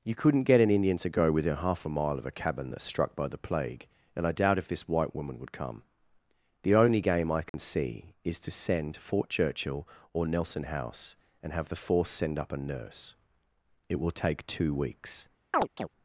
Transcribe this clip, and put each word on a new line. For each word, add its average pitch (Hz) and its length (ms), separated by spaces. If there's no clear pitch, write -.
You 113 120
couldn't 139 300
get 127 160
an 107 100
Indian 98 260
to 87 140
go 80 200
within 78 260
half 87 280
a 80 40
mile 73 280
of 64 80
a 67 60
cabin 67 400
that's - 140
struck - 300
by 69 140
the 69 80
plague, 64 500
and 85 100
I 82 60
doubt 98 240
if 92 100
this - 220
white 80 260
woman 71 240
would 60 140
come. 58 300
The 98 120
only 113 280
game 85 280
I 80 120
can - 160
see 64 560
is 85 160
to - 100
send 78 460
to - 60
Fort - 280
Churchill 71 600
or 85 140
Nelson 82 360
House 69 520
and 78 100
have 80 180
the 87 60
force 87 340
send 78 280
up 71 140
a 71 60
nurse. 69 580
It 90 60
will 82 160
take - 340
two 80 260
weeks." - 560